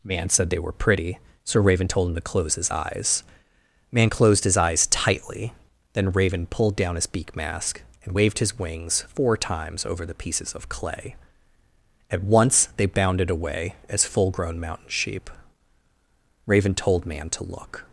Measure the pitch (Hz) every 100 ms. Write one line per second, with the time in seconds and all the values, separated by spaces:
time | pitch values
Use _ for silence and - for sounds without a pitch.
0 | 101 92 87 - 90 87 80 - - 98
1 | 85 - - _ - 113 101 90 95 101
2 | 90 82 - 98 78 - 87 80 - -
3 | - - - - _ _ _ _ _ 120
4 | 113 - 113 101 101 95 85 82 - -
5 | - 95 - - 113 - _ _ _ 113
6 | 98 95 95 90 85 - 107 101 90 85
7 | - 90 80 - 78 85 - - - _
8 | - 95 107 - 110 - 85 82 82 -
9 | - - 131 107 - 82 80 85 - 87
10 | 85 85 85 - - - - - 85 -
11 | - - - _ _ _ _ _ _ _
12 | _ 92 98 110 113 - - - 101 101
13 | 95 92 87 82 80 78 85 - - 101
14 | - - 95 92 85 85 80 85 - -
15 | - 98 - - - _ _ _ _ _
16 | _ _ _ _ - 104 98 92 - 90
17 | 85 73 78 - 87 - - - -